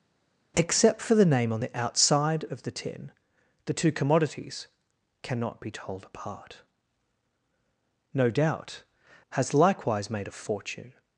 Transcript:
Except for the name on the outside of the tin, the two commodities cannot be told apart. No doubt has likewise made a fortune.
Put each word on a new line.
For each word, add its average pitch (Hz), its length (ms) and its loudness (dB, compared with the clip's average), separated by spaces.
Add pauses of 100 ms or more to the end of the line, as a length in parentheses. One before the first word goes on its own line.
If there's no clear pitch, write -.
(560)
Except - 440 4
for - 140 2
the 208 100 8
name 123 260 4
on 110 120 -2
the 123 120 -4
outside 147 760 2
of 123 100 -10
the 131 100 -6
tin, - 400 -10 (540)
the 151 80 -4
two 160 180 2
commodities 147 760 0 (560)
cannot 117 360 -4
be 110 120 -10
told 95 340 -12
apart. - 540 -14 (1500)
No 131 160 2
doubt 143 540 -2 (480)
has - 240 -2
likewise 143 540 2
made 104 200 -6
a - 40 -14
fortune. 107 600 -10 (240)